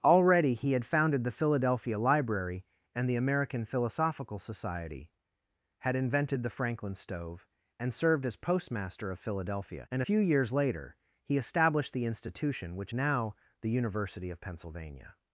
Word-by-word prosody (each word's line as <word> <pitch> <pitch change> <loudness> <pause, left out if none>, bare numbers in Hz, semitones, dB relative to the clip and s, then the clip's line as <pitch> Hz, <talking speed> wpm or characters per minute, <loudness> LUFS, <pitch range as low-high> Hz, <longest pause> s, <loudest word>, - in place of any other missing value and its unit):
Already 175 -6 +8
he 140 +4 -1
had 125 -2 +2
founded 155 -2 +3
the 125 -1 -3
Philadelphia 125 -7 +2
Library 110 -8 +2 0.3
and 120 +1 0
the 125 - +2
American 130 -1 +1
Philosophical 130 0 -1
Society, 85 - -6 0.7
had 130 0 0
invented 135 +1 +1
the 120 - -2
Franklin 115 -5 -4
stove, 85 -1 -8 0.3
and 125 +1 -2
served 160 +1 +3
as 120 -4 -2
postmaster 110 - -3
of 95 - -8
Philadelphia, 100 -1 -6
and 130 0 0
few 210 - +3
years 145 - +4
later, 140 -3 -1 0.3
he 140 - 0
established 150 +1 +3
the 125 -2 -2
institution 115 - -4
which 100 +2 -7
now 120 -4 0 0.3
the 110 - -2
University 105 -6 -2
of 85 -1 -11
Pennsylvania. 80 -6 -11
120 Hz, 145 wpm, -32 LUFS, 100-140 Hz, 0.7 s, Already